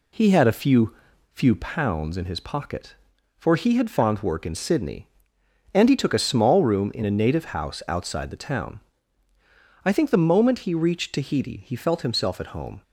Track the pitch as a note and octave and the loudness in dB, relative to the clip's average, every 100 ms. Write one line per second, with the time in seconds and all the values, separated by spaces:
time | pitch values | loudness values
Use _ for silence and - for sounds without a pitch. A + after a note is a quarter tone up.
0 | _ - G#3+ F#3 A#2 - C#3+ B2+ A2 - | _ 0 4 6 4 2 4 4 4 -4
1 | _ _ _ - C3 G#2 - - C3+ D#2 | _ _ _ 0 2 2 -2 -4 -2 -2
2 | D#2 F#2 F2+ F#2 - C#3+ - - - _ | -4 -6 -8 -10 -8 -10 -8 -12 -14 _
3 | _ _ _ _ D#3+ E3 A#3+ A#3+ A#3 - | _ _ _ _ 0 2 2 0 0 0
4 | A2 G#2 F#2+ D#2+ - D#2+ - E3 C#2+ G1+ | 0 0 -4 -4 -6 -8 -2 -2 -2 -10
5 | - _ _ _ _ _ _ F#3+ A#3+ C4+ | -18 _ _ _ _ _ _ 2 4 4
6 | - G#2+ - B2 A2 F#3 C3+ G2 G2+ - | 2 0 0 2 4 4 4 2 -2 -4
7 | G#2 G2+ A2 D#3+ - D#2+ D2 - - E2+ | -2 2 2 0 -4 -8 -8 -10 -6 -6
8 | - D#2 C#2 - - B2+ A1+ - _ _ | -6 -8 -8 -12 -8 -6 -6 -12 _ _
9 | _ _ _ _ _ _ _ _ F#3+ G3+ | _ _ _ _ _ _ _ _ -2 0
10 | D4+ G3+ D#3+ F3+ B3 B3 - E3 E3 F3 | 2 4 4 4 4 0 -4 0 0 -2
11 | - - C3+ C#3+ - - - B2 E3 E3+ | -6 -6 -2 -4 -4 -10 -10 -4 -2 -2
12 | B2+ A2 G2+ - - E2 B1 G1+ _ | -2 -2 -4 -6 -10 -10 -10 -14 _